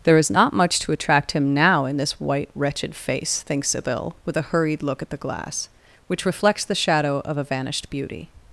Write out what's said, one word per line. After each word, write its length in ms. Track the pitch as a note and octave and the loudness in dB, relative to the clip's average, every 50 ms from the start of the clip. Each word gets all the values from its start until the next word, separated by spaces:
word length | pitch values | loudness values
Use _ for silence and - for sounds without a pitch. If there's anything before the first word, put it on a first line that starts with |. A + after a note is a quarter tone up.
| _ | _
There 140 | E3 D#3+ | 6 6
is 140 | D#3 D3+ - | 6 6 4
not 220 | - F#3 A3 C#4 - | 4 4 4 4 4
much 260 | G3 F3+ E3+ - - | 2 2 2 2 -2
to 120 | - - | -2 -2
attract 400 | D#3 - - - D3+ D3 C#3+ - | -4 -2 2 2 2 2 2 0
him 220 | - D#3 C#3+ C#3 C#3 | -2 0 2 2 4
now 320 | C#3+ D#3 F#3 F#3 D3+ C#3 | 4 6 6 6 4 2
in 120 | C3 C#3+ | 0 -2
this 220 | C#3+ C3+ D3+ - - | -2 -2 -4 -4 -4
white, 300 | D3 C#3+ C#3 C#3+ - - _ | -2 -2 -2 -2 -2 -6 _
wretched 400 | - C#3+ C#3 C#3+ - - - D#3 | -2 -2 -2 -2 -4 -6 -6 -8
face," 480 | - - - B2+ C3+ - - - - - | -8 -4 -4 -4 -2 -2 -4 -4 -4 -4
thinks 260 | - D3 C#3+ C#3+ - | -2 -4 -2 -2 -2
Sibyl, 460 | - - - C3 A#2+ - - E3 - - _ | -4 -2 -2 -4 -4 -4 -4 -8 -10 -8 _
with 100 | E3 D3 | -4 -4
a 60 | - | -4
hurried 420 | D3+ - - E3 D#3+ D#3 D3+ D3 D3+ | -4 0 0 0 2 0 0 -2 -2
look 200 | C#3+ C3+ - | -4 -4 -4
at 80 | D#3+ _ | -6 _
the 80 | D3+ | -10
glass, 520 | C#3 - C3+ - - - - - - - - _ _ _ _ - _ _ | -8 -6 -6 -6 -6 -8 -8 -8 -8 -10 -10 _ _ _ _ -20 _ _
which 180 | _ F#3 - - | _ -6 -2 -2
reflects 400 | F#3+ F3 - - G#3 G3+ - - | -2 -2 4 2 2 2 2 -4
the 100 | - G3+ | -4 -2
shadow 460 | - - - E3 D3+ D3 C#3+ C#3 C#3 - | -2 2 2 2 2 2 0 -2 -2 -2
of 120 | - D3+ | -4 -4
a 60 | C#3+ C#3 | -4 -2
vanished 460 | - C3+ C3 C3 B2 - - - - | -2 -4 -4 -4 -4 -6 -8 -8 -6
beauty. 420 | - C#3 C3+ - - - - - - - - - | -8 -8 -6 -8 -10 -12 -14 -16 -20 -20 -20 -20